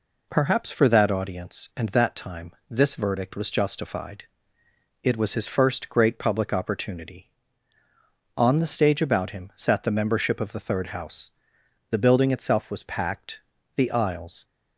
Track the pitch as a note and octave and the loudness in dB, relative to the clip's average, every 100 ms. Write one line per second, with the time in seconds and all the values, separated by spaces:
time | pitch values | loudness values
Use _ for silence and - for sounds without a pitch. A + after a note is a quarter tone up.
0 | _ _ _ - C#3+ G#3+ - - C3 A2 | _ _ _ 2 2 0 -2 2 6 6
1 | G#2 F#2+ F#2+ F2+ F2 - - - A2 B2 | 4 0 -4 -8 -8 -8 -8 -4 0 2
2 | A#2+ - G2+ E2+ F2 _ _ A2+ C#3+ - | 0 -2 -10 -10 -12 _ _ 2 2 2
3 | A2 F#2+ F#2 G2 G#2 - G2 - E2+ - | -2 -4 -6 -6 -4 -2 -2 -4 -8 -10
4 | E2 G2+ - _ _ _ _ _ _ _ | -10 -16 -20 _ _ _ _ _ _ _
5 | B2 A2 G#2+ A#2 - - C3 - - A#2+ | -2 0 0 0 -2 2 2 2 -2 2
6 | A2+ - A#2 G#2 G#2 F#2+ F#2+ G2 - F2 | 2 2 -2 0 -2 -2 -2 -6 -6 -8
7 | D#2+ F2+ _ _ _ _ _ _ _ _ | -10 -16 _ _ _ _ _ _ _ _
8 | _ _ _ - A#2 D3 E3 - D3+ D3 | _ _ _ 2 2 4 2 4 4 4
9 | D3 G#2+ F#2 F#2+ F#2 - - G#2 - G#2+ | 2 0 0 -8 -12 -4 0 0 2 0
10 | G#2+ G#2+ - A#2 G2+ - - F#2+ F#2 F2+ | 0 0 0 -2 -4 -8 -4 -4 -4 -8
11 | D#2+ - - _ _ _ _ _ _ G#2+ | -10 -12 -14 _ _ _ _ _ _ 2
12 | B2 B2+ C3+ C3 - A2 - G2 - - | 4 4 4 0 0 0 0 -10 -8 -6
13 | F2 - - - _ _ _ - B2+ A#2+ | -4 -6 -12 -18 _ _ _ -2 0 0
14 | G2+ E2+ E2+ - - _ _ | -2 -4 -12 -18 -20 _ _